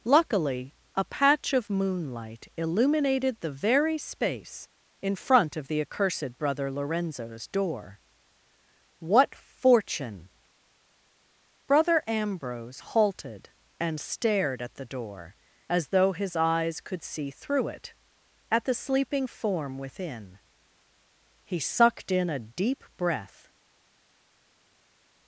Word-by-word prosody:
Luckily, 165 - +3 0.2
a 195 - +2
patch 280 +8 +3
of 255 -5 +1
moonlight 155 - -3
illuminated 260 - +2
the 160 - -4
very 275 - +2
space 300 - -4 0.3
in 195 0 -1
front 210 - +4
of 145 -3 -6
the 150 +1 0
accursed 150 -7 -2
Brother 140 -2 -2
Lorenzo's 140 -6 -4
door. 150 - -4 1.0
What 220 +12 +5
fortune! 140 - +2 1.4
Brother 315 +3 +5
Ambrose 140 - -4
halted 200 - -1 0.3
and 160 -3 -2
stared 190 - 0
at 120 - -8
the 135 - -9
door 100 -9 -10 0.3
as 175 -3 +1
though 190 0 +5
his 190 -1 -4
eyes 165 0 +1
could 185 -3 -7
see 145 -3 -5
through 280 - -1
it, - - -12 0.6
at 230 +1 +3
the 255 - +2
sleeping 270 +2 0
form 165 - -3
within. 130 - -9 1.1
He 175 - -4
sucked 235 - +4
in 185 -1 +2
a 145 -4 -2
deep 185 - -3
breath. 160 - -3
170 Hz, 110 wpm, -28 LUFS, 135-225 Hz, 1.4 s, What